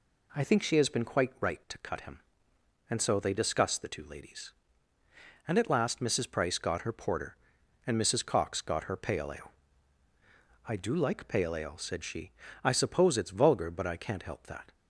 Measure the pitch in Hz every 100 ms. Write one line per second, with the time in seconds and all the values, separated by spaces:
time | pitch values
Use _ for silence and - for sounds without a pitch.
0 | _ _ _ 147 139 208 - 160 135 117
1 | 117 - 131 - 95 78 _ - - 82
2 | - 71 _ _ _ _ _ _ _ 113
3 | - 101 98 98 110 - 101 - - -
4 | 76 73 - - - _ _ _ _ _
5 | _ - - - - 185 226 135 117 -
6 | 120 - 120 - 90 - 95 85 113 -
7 | - 82 73 - _ _ _ _ - 113
8 | 104 120 - 107 82 - - 82 - 95
9 | - 90 71 71 - _ _ _ _ _
10 | _ _ _ _ _ _ - 104 98 170
11 | 139 - - 110 85 82 76 80 - 87
12 | - 82 78 _ - - 127 131 135 -
13 | 185 117 90 95 151 110 82 85 90 85
14 | - 95 - 71 - - - _